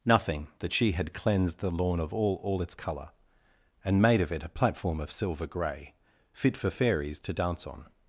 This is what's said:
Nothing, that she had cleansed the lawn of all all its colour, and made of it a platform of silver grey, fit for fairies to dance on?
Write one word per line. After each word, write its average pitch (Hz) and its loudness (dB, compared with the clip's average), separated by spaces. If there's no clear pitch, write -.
Nothing, 80 2
that 87 -2
she 110 4
had 82 -2
cleansed 95 2
the 95 -2
lawn 87 0
of 80 -4
all 107 0
all 98 -2
its 85 -6
colour, 73 -8
and 98 4
made 113 6
of 85 -2
it 78 -4
a - -12
platform 90 0
of 76 -6
silver 85 -4
grey, 73 -6
fit - 0
for 98 -2
fairies 78 0
to - -6
dance 87 -2
on? 69 -14